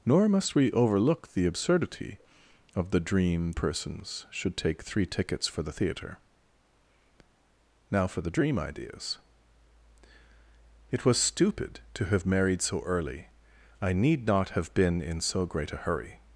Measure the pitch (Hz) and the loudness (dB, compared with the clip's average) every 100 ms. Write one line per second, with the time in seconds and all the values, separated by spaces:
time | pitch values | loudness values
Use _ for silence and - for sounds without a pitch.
0 | 110 160 214 196 - 147 131 110 120 101 | 6 4 6 2 2 4 4 4 4 6
1 | 120 160 - - 87 85 - 175 139 - | 4 2 -2 0 0 2 2 2 0 -6
2 | 98 101 _ _ _ _ _ 98 90 95 | -12 -12 _ _ _ _ _ -6 0 0
3 | 82 98 90 85 85 - 78 - 76 - | 2 2 4 2 -2 -2 -2 -4 -8 -10
4 | - - - - 95 - 80 80 - 107 | -12 -14 -12 -6 -6 -2 -4 -4 -4 -2
5 | 90 - 90 - - - 78 - 92 - | -2 -2 -4 -4 -4 -6 -8 -4 -4 -4
6 | - - _ _ _ _ _ _ _ _ | -12 -16 _ _ _ _ _ _ _ _
7 | _ _ - _ _ _ _ _ _ 101 | _ _ -20 _ _ _ _ _ _ -2
8 | 92 - 85 117 147 117 69 - 58 - | 0 -2 -4 0 0 0 -4 -10 -14 -12
9 | - - _ _ _ _ _ _ _ - | -12 -12 _ _ _ _ _ _ _ -20
10 | - - - - - - - - _ 123 | -20 -20 -20 -20 -20 -20 -20 -20 _ 0
11 | 127 120 - - 196 - - - - - | 2 4 0 2 0 0 -10 -12 -16 -6
12 | 80 101 92 95 95 92 - 95 - 90 | 0 2 2 2 4 2 -2 -4 -2 -2
13 | 73 67 - - _ - - - 95 92 | -2 -10 -16 -20 _ -20 -20 -4 0 2
14 | 123 160 110 98 95 - 82 - 90 85 | 2 2 2 2 2 -4 -2 2 2 2
15 | 76 82 - 95 87 80 73 80 - 78 | -2 -4 -4 -2 -2 -4 -6 -6 -4 -4
16 | 57 - - | -6 -18 -20